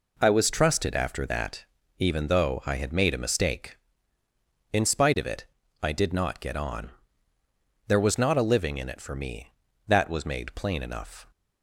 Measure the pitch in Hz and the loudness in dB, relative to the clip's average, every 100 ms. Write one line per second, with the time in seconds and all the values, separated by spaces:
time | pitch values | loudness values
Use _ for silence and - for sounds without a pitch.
0 | _ _ 110 107 - - 160 - 80 - | _ _ 4 4 2 2 2 2 -2 -2
1 | 65 - 67 58 53 - _ _ _ _ | -2 -4 -4 -4 -4 -10 _ _ _ _
2 | 92 78 76 90 76 64 - 69 69 85 | 0 0 2 2 2 -2 -4 -4 -2 2
3 | 95 65 60 - 87 60 - - _ _ | 2 0 -4 0 0 -2 -10 -20 _ _
4 | _ _ _ _ _ _ _ 107 107 - | _ _ _ _ _ _ _ 0 0 2
5 | 143 127 62 52 - _ _ _ 78 73 | 2 2 -2 -8 -12 _ _ _ -4 0
6 | 98 90 85 - 67 73 71 57 - - | 0 0 -2 -4 -8 -6 -6 -6 -12 -18
7 | _ _ _ _ _ _ _ _ - 104 | _ _ _ _ _ _ _ _ 2 4
8 | 104 - 127 151 113 117 80 71 64 - | 4 2 2 2 4 2 2 -4 -6 -10
9 | - 69 67 55 - _ _ _ - 101 | -10 -6 -6 -8 -14 _ _ _ 2 2
10 | 80 80 76 65 58 - 101 78 60 58 | 4 -4 -4 -6 -6 -6 -4 -4 -6 -8
11 | 55 - - _ _ _ | -10 -16 -20 _ _ _